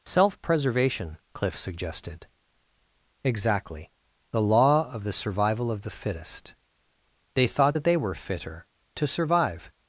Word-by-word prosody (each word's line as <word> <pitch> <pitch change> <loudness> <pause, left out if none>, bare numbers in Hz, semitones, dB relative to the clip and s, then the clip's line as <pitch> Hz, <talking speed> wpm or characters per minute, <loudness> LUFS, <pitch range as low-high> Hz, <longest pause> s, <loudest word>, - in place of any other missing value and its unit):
"Self 190 +1 +4
preservation," 125 - 0
Cliff - - -3
suggested. 85 -2 -4 1.0
"Exactly. 105 - -1 0.4
The 115 - 0
law 130 +8 +5
of 115 -4 -8
the 105 -1 -4
survival 110 +4 +1
of 105 -2 -6
the - - -8
fittest. - - -6 0.8
They 130 - +5
thought 140 +5 +3
that 155 -1 -4
they 170 0 +4
were 100 - -2
fitter - - -9 0.3
to 150 - 0
survive. 165 - +1
115 Hz, 125 wpm, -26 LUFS, 100-145 Hz, 1.0 s, law